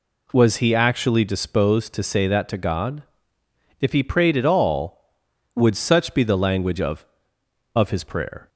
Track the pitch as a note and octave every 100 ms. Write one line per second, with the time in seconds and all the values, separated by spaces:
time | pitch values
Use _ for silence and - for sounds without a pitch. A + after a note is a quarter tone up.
0 | _ _ _ B2+ A#2 - A#2 A2+ A#2+ B2
1 | B2+ A2+ G#2 G2 - A2 G2+ A2 - -
2 | G2 G#2 F#2+ G2+ F#2 G2 F2 E2 A2+ D3
3 | _ _ _ _ _ _ _ _ C3+ C#3+
4 | C3 F3 E3+ C#3+ C3 F#3 G2 C#2+ E2 _
5 | _ _ _ _ _ - A#2 G2+ - E3+
6 | - C#3+ A2+ F#2+ F#2+ F#2+ F#2 F2+ D2 D#2
7 | _ _ _ _ _ _ _ A#2 G#2 F#2
8 | - F2+ C#2 - -